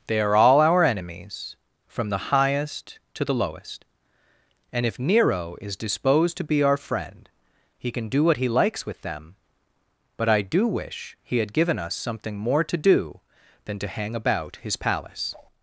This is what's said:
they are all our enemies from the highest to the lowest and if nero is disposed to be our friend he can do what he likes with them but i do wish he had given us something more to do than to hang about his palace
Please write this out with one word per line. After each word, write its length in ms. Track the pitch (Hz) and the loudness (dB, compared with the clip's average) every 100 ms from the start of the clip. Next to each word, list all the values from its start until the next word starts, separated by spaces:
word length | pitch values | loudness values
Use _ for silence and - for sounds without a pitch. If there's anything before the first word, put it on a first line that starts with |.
| - | -2
they 120 | 110 | 0
are 160 | 104 | 4
all 240 | 107 120 139 | 6 8 8
our 220 | 156 180 | 6 4
enemies 720 | 156 104 87 85 92 - - - _ _ _ | 2 0 -6 -10 -14 -14 -16 -18 _ _ _
from 220 | - 107 | -4 -2
the 80 | 98 - | -2 0
highest 680 | 139 135 139 147 - - - _ | 2 2 0 -4 -10 -16 -20 _
to 100 | - | -6
the 80 | 139 | -2
lowest 520 | 131 87 82 - - _ _ _ _ _ _ _ _ _ | 0 -2 -4 -14 -18 _ _ _ _ _ _ _ _ _
and 140 | 123 | -2
if 120 | 120 - | -2 -2
nero 600 | 135 214 180 92 85 85 | 2 4 4 0 -4 -8
is 140 | 104 | -10
disposed 640 | 101 107 - 135 147 170 - | -6 -6 -2 2 2 2 -2
to 60 | |
be 200 | 151 151 | -2 2
our 140 | 139 139 | 2 0
friend 520 | - 110 78 98 - _ _ _ _ _ | -2 -6 -6 -14 -20 _ _ _ _ _
he 140 | 127 | -6
can 160 | 123 110 | -4 -2
do 140 | 131 | 2
what 140 | 165 123 | 2 2
he 100 | 123 | 2
likes 380 | 117 196 - | 2 2 0
with 160 | - - | -10 -8
them 340 | 90 76 78 95 _ _ _ _ _ _ _ - | -8 -8 -12 -20 _ _ _ _ _ _ _ -4
but 120 | 113 | 2
i 120 | 107 | 2
do 260 | 98 170 233 | 2 0 2
wish 500 | 120 76 - - - | 0 -4 -10 -14 -18
he 140 | _ 120 | _ -2
had 160 | 107 | 0
given 260 | 147 170 113 | 0 0 0
us 160 | 85 | -4
something 420 | - - 110 110 104 | -6 -6 -6 -8 -4
more 260 | 113 143 | 0 0
to 140 | 165 165 | 0 2
do 420 | 196 156 80 - _ _ _ _ | 4 4 2 -10 _ _ _ _
than 140 | - 101 | -8 -6
to 80 | 98 | -6
hang 280 | - 104 | -6 -6
about 420 | 117 117 98 78 - | -2 0 -2 -4 -10
his 160 | 110 - | -8 -4
palace 560 | 117 92 - - - - - _ | -2 -2 -6 -10 -10 -12 -20 _